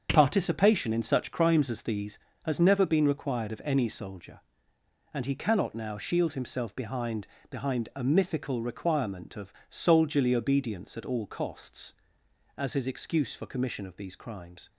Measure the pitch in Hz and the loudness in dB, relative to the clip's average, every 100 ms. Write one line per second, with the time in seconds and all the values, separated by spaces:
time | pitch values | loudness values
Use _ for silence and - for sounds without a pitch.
0 | - - 139 196 175 156 208 214 113 113 | 4 4 6 4 0 4 4 4 0 -2
1 | - 131 - - 165 165 131 110 - 104 | 2 0 0 2 4 4 2 -2 -4 -4
2 | 104 - _ _ - 156 175 196 185 156 | -4 -10 _ _ -4 4 4 6 4 4
3 | 147 143 147 123 107 107 139 135 117 - | 4 2 -2 -2 -4 -6 0 0 0 -4
4 | 98 95 - - _ _ _ _ _ _ | -8 -10 -14 -20 _ _ _ _ _ _
5 | _ 147 123 139 196 220 120 113 110 104 | _ -6 -4 -2 0 2 0 -4 -6 -6
6 | - 170 170 139 123 131 120 - 107 127 | 0 2 2 -2 -4 -4 -4 -6 -4 -4
7 | 120 110 98 - - 120 139 127 110 - | -2 -4 -6 -18 -12 -6 -2 -2 -2 -2
8 | 127 165 - 165 - 123 117 120 170 156 | 2 2 2 -4 -2 -2 -2 -2 0 0
9 | 110 92 90 110 98 - _ - - 165 | -2 -6 -10 -10 -12 -14 _ -2 6 6
10 | 160 143 123 120 113 139 123 95 90 - | 6 2 2 2 2 0 0 -6 -8 -10
11 | - 123 107 - 127 - - - - _ | -4 -4 -4 -6 -6 -6 -16 -14 -16 _
12 | _ _ _ _ _ - 139 139 123 - | _ _ _ _ _ -6 -2 -2 -2 -6
13 | - 165 135 - 107 127 123 - 98 - | -2 0 0 -4 -6 -2 -2 -4 -8 -8
14 | 98 - - 104 87 87 - | -10 -10 -12 -10 -12 -16 -20